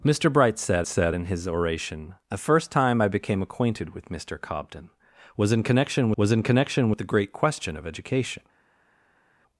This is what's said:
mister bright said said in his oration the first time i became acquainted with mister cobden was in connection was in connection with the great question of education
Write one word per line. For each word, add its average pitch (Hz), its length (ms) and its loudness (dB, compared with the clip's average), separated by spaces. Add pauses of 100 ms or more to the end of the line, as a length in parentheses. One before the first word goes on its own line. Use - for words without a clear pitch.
mister 151 280 2
bright 127 260 4
said 87 300 0
said 85 320 0
in 87 100 -4
his 90 220 -4
oration 82 640 -4 (160)
the - 80 -6
first 156 340 0
time 123 300 2
i 104 60 4
became 98 340 -2
acquainted 110 540 -4
with - 160 -14
mister 82 260 -10
cobden 76 540 -10 (460)
was 104 140 2
in 113 120 2
connection 127 540 2
was 104 140 2
in 113 120 4
connection 120 480 2
with 107 100 0
the 95 60 -8
great 101 280 0
question 120 440 -2
of 80 100 -12
education - 560 -6 (1160)